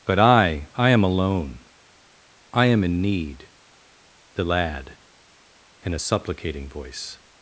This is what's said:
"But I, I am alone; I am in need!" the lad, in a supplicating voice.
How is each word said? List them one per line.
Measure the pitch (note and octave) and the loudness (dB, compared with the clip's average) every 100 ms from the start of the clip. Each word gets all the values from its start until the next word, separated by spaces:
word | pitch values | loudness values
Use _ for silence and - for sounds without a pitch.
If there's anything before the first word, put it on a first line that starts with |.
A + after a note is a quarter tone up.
"But | - F#2+ | 0 4
I, | A2 A#2+ F#2 D2+ D2 | 6 6 4 -2 -8
I | - B2 | 0 2
am | A#2+ | 4
alone; | F#2+ F#2 F#2+ F#2+ C#2 A1+ _ _ _ _ _ _ _ _ _ | 4 2 0 -2 -4 -12 _ _ _ _ _ _ _ _ _
I | A#2+ | 0
am | B2 A2+ | 2 2
in | F2 F2 | 2 0
need!" | G2 F#2+ D2+ C#2 - _ _ _ _ _ _ _ _ | -2 -2 -6 -12 -20 _ _ _ _ _ _ _ _
the | - | -6
lad, | E2+ F2 E2 C#2 C2 - _ _ _ _ _ _ _ _ | -2 -2 -2 -6 -14 -20 _ _ _ _ _ _ _ _
in | - | -6
a | E2 | -6
supplicating | - G#2+ - - E2 C#2+ C#2 | -2 -2 -2 -8 -8 -10 -12
voice. | D2 C2 - - - _ _ | -14 -14 -16 -16 -18 _ _